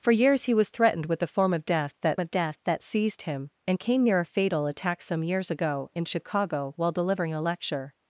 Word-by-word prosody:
For 235 - +4
years 260 +4 +5
he 245 -2 +3
was 215 -2 +4
threatened 225 -9 +3
with 165 +1 -2
the 175 - 0
form 190 +1 +2
of 165 -3 -2
death 155 -5 0
that 160 +3 +1
of 175 -2 -3
death 165 -5 -1
that 170 -3 -1
seized 215 -1 -1
him, 140 -4 -6 0.2
and 185 0 +1
came 250 +5 +2
near 200 -7 +5
a 170 - -4
fatal 175 -7 0
attack 175 +5 -2
some 165 -2 -2
years 185 +1 -1
ago 145 -4 -2
in 170 0 -2
Chicago 165 -5 -2
while 170 0 +1
delivering 175 -1 -1
a 155 - -4
lecture. 150 -5 -3
170 Hz, 230 wpm, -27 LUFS, 155-195 Hz, 0.2 s, years